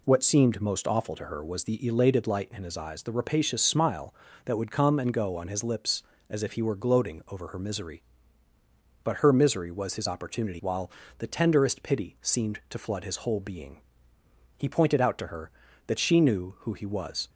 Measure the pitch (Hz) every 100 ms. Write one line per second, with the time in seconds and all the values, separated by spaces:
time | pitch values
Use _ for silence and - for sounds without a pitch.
0 | - 131 - 151 127 101 104 95 - 110
1 | - 78 - 76 78 90 - 110 123 117
2 | 127 127 113 101 98 101 90 85 80 78
3 | - 117 - 156 139 117 - 151 160 82
4 | 69 _ - - - 113 110 - 143 147
5 | 123 117 104 87 87 101 117 110 - -
6 | _ _ _ 107 104 - 113 98 117 127
7 | 104 78 - 95 82 92 101 104 85 73
8 | _ _ _ _ _ _ _ _ _ _
9 | - 101 147 131 147 95 87 90 98 -
10 | 101 87 85 - 107 85 92 92 90 -
11 | - - 113 - 170 151 135 - - 123
12 | 85 _ - - 110 104 _ - - 98
13 | 95 - 123 107 98 90 69 69 _ _
14 | _ _ _ _ _ _ 139 - 156 139
15 | 123 - 85 82 80 _ - _ - 117
16 | - 170 147 98 90 - - 98 101 101
17 | 78 - -